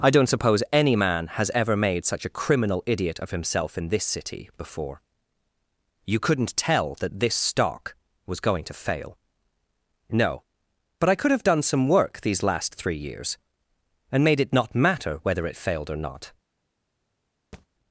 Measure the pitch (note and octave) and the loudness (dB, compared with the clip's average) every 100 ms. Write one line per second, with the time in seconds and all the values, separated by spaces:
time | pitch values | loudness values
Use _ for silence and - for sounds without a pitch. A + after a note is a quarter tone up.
0 | C#3 C#3 B2+ B2+ A#2+ G#2 A#2 D3 D3 A2 | 6 6 4 2 4 2 2 2 4 2
1 | F#2+ E2+ E2 - G#2 A#2+ A2 G#2 G#2 F2 | 2 0 -4 -4 0 0 0 2 2 0
2 | - - - - - C#3 G#2+ F#2 - A2 | -4 -6 -8 -6 0 2 2 -2 -2 0
3 | F2 D#2+ - F2 E2 F2+ D#2+ - E2+ G#2+ | -2 -4 -6 -6 -4 -4 -4 -6 -2 -2
4 | - E2+ - - - - - - C#2+ C2+ | -2 -6 -8 -14 -16 -14 -10 -8 -8 -10
5 | _ _ _ _ _ _ _ _ _ _ | _ _ _ _ _ _ _ _ _ _
6 | - G#2+ - C#3+ A2+ - - D3+ D2+ C#2+ | -2 0 2 0 0 -2 0 0 0 -4
7 | F2+ F#2+ A#2 - - - G2+ - - - | -6 -2 -2 0 -2 0 0 -2 -16 -18
8 | _ _ - F2+ A2+ F#2 - - - D#2 | _ _ -10 -4 0 -2 -4 -8 -6 -4
9 | C#2 - _ _ _ _ _ _ _ _ | -6 -16 _ _ _ _ _ _ _ _
10 | _ A2+ G2+ B1+ _ _ _ _ _ _ | _ 0 0 -2 _ _ _ _ _ _
11 | F3 F#3+ D4 C4+ G3 D#3 - C#3 C3 F3+ | 2 2 2 2 2 2 2 2 4 4
12 | A#2 - A2 F#2 G2+ E2+ - - F#2 D#2 | 2 -2 -4 0 0 -2 -6 -6 -4 -4
13 | C#2+ A1 - - _ _ _ _ _ _ | -8 -10 -10 -12 _ _ _ _ _ _
14 | _ C3+ D#3 C#3+ C3 C3 A#2 A#2+ E3+ E3+ | _ 2 4 4 4 2 2 2 0 0
15 | - D#2 G2+ F2 E2 - - D#2+ D2+ D#2 | -6 -2 -2 0 -2 -4 -4 -4 -4 -6
16 | D2+ C2 - _ _ _ _ _ _ _ | -6 -8 -18 _ _ _ _ _ _ _
17 | _ _ _ _ _ - _ _ _ | _ _ _ _ _ -20 _ _ _